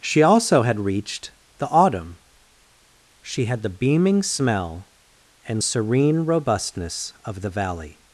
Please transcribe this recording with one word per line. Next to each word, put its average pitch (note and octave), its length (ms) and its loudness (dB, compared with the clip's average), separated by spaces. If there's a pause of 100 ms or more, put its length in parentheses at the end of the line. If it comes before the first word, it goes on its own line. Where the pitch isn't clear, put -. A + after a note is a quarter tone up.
She - 220 2
also F3+ 400 6
had A2+ 160 0
reached G2+ 520 -4 (280)
the C#3+ 100 -4
autumn: G#2 480 2 (1040)
she - 240 -4
had A2+ 160 -4
the A2 80 -4
beaming E3+ 540 2
smell F#2+ 640 -4 (600)
and A2 160 -2
serene C3 580 2
robustness B2+ 920 -2 (120)
of F#2+ 160 -10
the G2+ 80 -4
valley. F2 500 -6 (140)